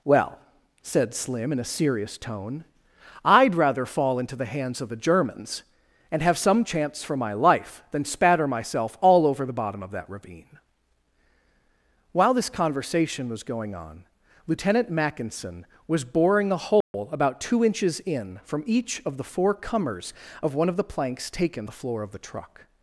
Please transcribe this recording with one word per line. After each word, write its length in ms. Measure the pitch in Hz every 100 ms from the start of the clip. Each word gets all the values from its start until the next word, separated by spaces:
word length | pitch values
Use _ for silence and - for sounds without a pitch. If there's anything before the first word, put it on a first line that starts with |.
"Well," 360 | 139 139 80 - _ _ _ _
said 320 | - 147 113
Slim 380 | - - 123 123
in 80 | 135
a 140 | 117
serious 440 | - 151 117 104 -
tone, 480 | - 107 101 147 - _ _ _ - -
"I'd 300 | 147 214 269
rather 320 | 170 147 131
fall 320 | 123 - 135 123
into 180 | 127
the 100 | 127
hands 360 | 120 143 127 120
of 80 | 113
the 60 |
Germans, 680 | 113 160 180 135 - 104 - _ _ _ _ _
and 140 | 160
have 160 | 170 165
some 240 | 202 226
chance 400 | 226 170 151 -
for 120 | -
my 180 | 139 113
life, 500 | 104 160 135 - - _
than 120 | 147
spatter 440 | 143 - 180 175 147
myself 500 | 117 113 139 113 -
all 280 | 185 180 156
over 180 | 135
the 80 | 131
bottom 300 | 123 107 101
of 80 | 95
that 180 | 98 82
ravine." 480 | 98 - 82 - - _ _ _ _ _ _ _ _ _ _ _ _ _ _ _
While 200 | 170 208
this 160 | 254 -
conversation 800 | - 165 139 - 170 160 - 123
was 140 | 110
going 320 | - 117 107
on, 300 | 92 80 80 - _ _ _ -
Lieutenant 420 | 160 190 226 233
Mackinson 760 | 160 151 - 113 - 95 87 90 _ -
was 160 | 160
boring 480 | 123 170 170 208 202
a 60 | 180
hole 500 | - 214 - 196 202
about 280 | 147 143 -
two 240 | - 240
inches 360 | 226 208 190 151
in 400 | - 143 95 92
from 200 | - 151
each 380 | 151 233 240 -
of 120 | 170 135
the 60 |
four 300 | 135 - 190
comers 600 | 202 - 226 151 92 - - - -
of 140 | 156
one 120 | 139 175
of 100 | 175
the 60 |
planks 460 | - - 135 127 -
taken 380 | - 175 -
the 60 | 104
floor 320 | - 131 113
of 100 | 104
the 80 | 98
truck. 460 | - 107 - - - _